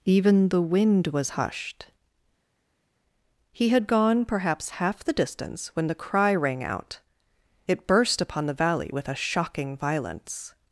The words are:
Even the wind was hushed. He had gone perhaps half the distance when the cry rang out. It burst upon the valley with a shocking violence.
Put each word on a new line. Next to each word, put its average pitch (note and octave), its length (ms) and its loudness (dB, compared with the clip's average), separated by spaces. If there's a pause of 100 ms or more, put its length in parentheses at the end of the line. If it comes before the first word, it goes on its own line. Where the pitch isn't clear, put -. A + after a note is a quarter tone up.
Even F#3+ 440 6
the F3+ 120 2
wind F#3 460 2
was C#3+ 240 -2
hushed. - 560 -8 (1600)
He A#3 180 0
had A#3 180 4
gone A3+ 380 4
perhaps F#3 560 -4
half F#3 220 -2
the D#4+ 100 -2
distance - 640 -4
when D#3+ 120 -2
the D#3+ 80 -2
cry G3+ 380 0
rang C3+ 300 -2
out. - 380 -8 (680)
It - 200 -2
burst A3+ 340 2
upon D3+ 240 -4
the D3 80 -2
valley E3 380 0
with C#3 160 -6
a C3+ 80 -6
shocking C#3 600 -4
violence. C3+ 760 -6 (180)